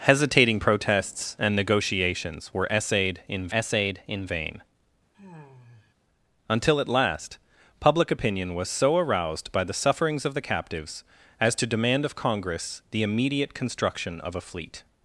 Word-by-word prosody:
Hesitating 135 -6 +6
protests 105 -2 +1
and 105 -1 +2
negotiations 100 -3 0
were - - -1
essayed 100 -4 +1
in 95 -3 -6
essayed 105 -4 0
in 100 -3 -6
vain; 85 -4 -5 1.8
until 140 +7 +3
at 140 - -2
last 130 +1 0 0.4
public 165 +2 +4
opinion 95 - -2
was 90 +1 -4
so 145 +6 +3
aroused 85 - -1
by - - 0
the - - -7
sufferings 150 0 +1
of 145 - -3
the 145 - -3
captives 80 -3 -6 0.4
as 115 +1 +4
to 125 - 0
demand 120 +5 +1
of 150 - -3
Congress 100 -8 -4
the 110 0 -1
immediate 135 +7 0
construction 90 -8 -4
of - - -8
a - - -6
fleet. - - -12
110 Hz, 140 wpm, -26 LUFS, 95-135 Hz, 1.8 s, Hesitating